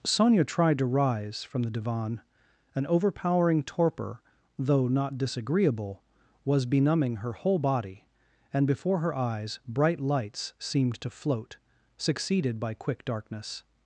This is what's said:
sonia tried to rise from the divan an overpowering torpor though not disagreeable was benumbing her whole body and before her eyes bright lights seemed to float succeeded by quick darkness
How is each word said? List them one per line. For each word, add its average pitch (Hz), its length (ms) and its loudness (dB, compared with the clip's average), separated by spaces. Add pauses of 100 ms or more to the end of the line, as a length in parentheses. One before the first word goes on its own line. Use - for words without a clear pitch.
sonia 214 400 4
tried 160 360 2
to 135 60 2
rise 120 580 0
from 127 200 -4
the 117 60 -2
divan 113 520 -4 (520)
an 135 140 -2
overpowering 175 760 2
torpor 120 560 -2 (380)
though 135 300 2
not 135 300 0
disagreeable 120 840 -2 (420)
was 139 220 0
benumbing 139 520 2
her 113 160 -6
whole 185 260 -2
body 123 460 -2 (480)
and 139 120 4
before 170 340 0
her 160 140 -2
eyes 117 540 -4
bright 143 320 0
lights 135 580 -4
seemed 127 440 0
to 123 80 -6
float - 480 -4 (400)
succeeded 139 600 -2
by 110 140 -4
quick - 320 -6
darkness 110 580 -8 (220)